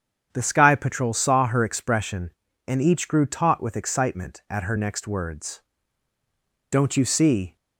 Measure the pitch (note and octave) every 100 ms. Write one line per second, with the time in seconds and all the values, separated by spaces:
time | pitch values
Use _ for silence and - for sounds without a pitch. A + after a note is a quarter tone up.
0 | _ _ _ B2 - - D3 C#3+ B2+ -
1 | A#2+ A2 - C3 B2 A#2+ A2 - - A2
2 | - F#2+ E2+ _ _ _ - C3 D3+ F3
3 | - D#3 C#3+ - E3 - A2+ G#2+ - -
4 | C3 F#2 D2+ - _ G#2 F#2 A2 G#2 -
5 | - G2 E2+ D2+ - - _ _ _ _
6 | _ _ _ _ _ _ _ C3+ C#3 -
7 | B2 - D#3 A2 F2+ _ _